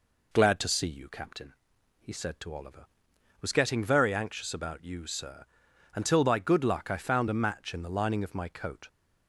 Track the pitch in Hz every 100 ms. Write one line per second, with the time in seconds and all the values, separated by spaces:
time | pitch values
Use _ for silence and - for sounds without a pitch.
0 | _ _ _ - 107 98 - - 87 69
1 | 65 - 73 - 69 _ _ _ _ _
2 | - - 87 78 85 73 67 - - _
3 | _ _ _ _ - - 131 120 104 143
4 | 120 98 110 - - 85 82 76 87 87
5 | 80 - 69 69 - _ _ _ _ -
6 | 104 165 131 113 95 170 127 85 - 95
7 | - 127 117 110 110 - - 87 85 95
8 | 107 107 98 98 104 - 90 65 - _
9 | _ _